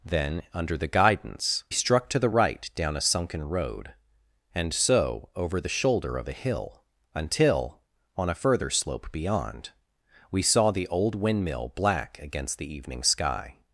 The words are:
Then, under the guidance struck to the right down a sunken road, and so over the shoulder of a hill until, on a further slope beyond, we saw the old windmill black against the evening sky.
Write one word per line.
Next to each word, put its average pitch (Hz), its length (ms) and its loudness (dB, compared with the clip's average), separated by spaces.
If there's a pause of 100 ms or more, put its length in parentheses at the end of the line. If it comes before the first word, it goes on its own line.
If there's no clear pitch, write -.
Then, 80 380 -2 (120)
under 85 240 -2
the 87 100 -2
guidance 92 840 2
struck - 400 2
to 135 100 0
the 120 100 2
right 107 480 2
down 76 200 0
a 71 60 -4
sunken 85 420 -2
road, 73 500 -4 (600)
and 82 180 -2
so 71 640 2
over 87 240 -2
the - 80 -6
shoulder 101 500 0
of 60 100 -6
a - 60 -8
hill - 500 -6 (300)
until, 78 680 0 (340)
on 90 140 0
a 82 60 -2
further 113 340 0
slope - 420 -4
beyond, 80 580 -4 (640)
we 95 100 2
saw 107 280 4
the 92 180 -2
old 101 280 0
windmill 92 600 -2
black 92 440 0
against 73 380 -6
the 73 140 -8
evening 67 300 -10
sky. - 580 0 (140)